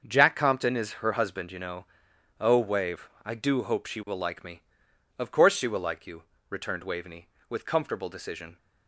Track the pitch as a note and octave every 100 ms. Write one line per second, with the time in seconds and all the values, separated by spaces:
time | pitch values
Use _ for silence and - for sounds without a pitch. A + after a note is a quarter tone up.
0 | A#2 A#2+ D3+ - C#3+ C3 B2 B2 G#2+ -
1 | A2 G#2+ G#2 F#2 F2 F2+ F2+ F2+ - _
2 | _ _ _ _ A2+ B2 G#2 G2+ F2+ E2+
3 | - _ G#2 A#2 C#3 C3+ G#2+ A2 - A2+
4 | G2+ F#2+ F2 F2 F2 F2 _ _ _ _
5 | _ - B2 - F3+ - A#2+ G#2 F2 E2
6 | - E2+ _ _ _ F#2+ - F2+ F2+ F2
7 | F2 E2+ - _ _ A#2 - D#3+ D3 G#2
8 | F#2 F2+ - E2+ E2+ F2+ _ _